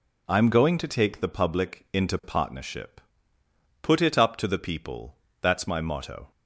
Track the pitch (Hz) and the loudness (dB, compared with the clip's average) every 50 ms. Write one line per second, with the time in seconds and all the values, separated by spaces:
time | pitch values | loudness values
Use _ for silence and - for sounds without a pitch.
0 | _ _ _ _ _ - 90 104 113 117 107 117 131 160 175 165 - 151 - 123 | _ _ _ _ _ 0 2 4 4 6 6 6 4 4 2 0 -4 -6 0 0
1 | 107 101 - - - 87 - - 92 85 80 90 92 90 - - _ _ - 95 | 0 0 0 -4 -6 -6 0 0 0 0 2 0 -2 -2 -6 -20 _ _ -2 -2
2 | 95 90 98 85 - - - 85 71 - 62 65 - - - 62 50 - _ - | 0 0 -2 -6 -6 -2 -2 -2 -2 -2 -6 -12 -12 -10 -12 -12 -12 -14 _ -20
3 | _ _ _ _ _ _ _ _ _ _ _ _ _ _ _ _ - - 160 156 | _ _ _ _ _ _ _ _ _ _ _ _ _ _ _ _ 2 2 2 4
4 | 170 156 - 131 113 113 - - - 98 98 87 - - 82 76 _ - 62 57 | 4 2 4 4 4 4 2 -4 -2 -2 -2 -2 -4 -6 -6 -6 _ -10 -12 -10
5 | 57 - _ _ _ _ _ _ - 90 90 - - 98 87 80 80 80 73 69 | -12 -16 _ _ _ _ _ _ 2 2 2 2 -2 -4 -4 -2 -2 -4 -4 -6
6 | - - - - 67 _ _ _ _ | -8 -12 -14 -16 -16 _ _ _ _